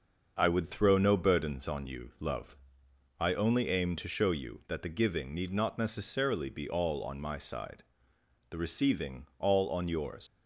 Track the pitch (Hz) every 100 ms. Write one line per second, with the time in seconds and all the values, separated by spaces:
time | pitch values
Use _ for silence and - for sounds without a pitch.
0 | _ _ _ - 87 87 85 - 101 98
1 | 98 101 92 87 73 67 85 71 67 64
2 | 60 - 78 62 - - - _ _ _
3 | _ _ 87 90 107 123 95 92 87 85
4 | - - 104 78 62 53 - 82 87 82
5 | 113 82 65 80 90 98 107 - 113 -
6 | - - 135 101 69 - 69 87 85 73
7 | 58 69 76 73 - 58 52 - _ _
8 | _ _ _ _ _ 82 85 - 139 92
9 | 71 64 67 _ 98 98 98 87 87 82
10 | 71 - - _